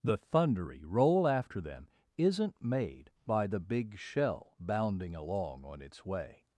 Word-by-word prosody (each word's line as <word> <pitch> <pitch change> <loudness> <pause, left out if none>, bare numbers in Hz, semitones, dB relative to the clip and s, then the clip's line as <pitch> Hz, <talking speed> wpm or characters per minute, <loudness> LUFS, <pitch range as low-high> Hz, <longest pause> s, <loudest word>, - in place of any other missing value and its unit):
The 110 - +3
thundery 100 - +1
roll 140 - +5
after 130 -7 0
them 70 -3 -11 0.3
isn't 195 +4 +2
made 120 - -3
by 110 -2 +2
the 105 +1 -2
big 105 +3 -3
shell 145 +9 -2
bounding 95 -2 -2
along 80 -4 -5
on 70 0 -13
its 70 - -17
way. - - -7
105 Hz, 145 wpm, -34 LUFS, 85-130 Hz, 0.3 s, roll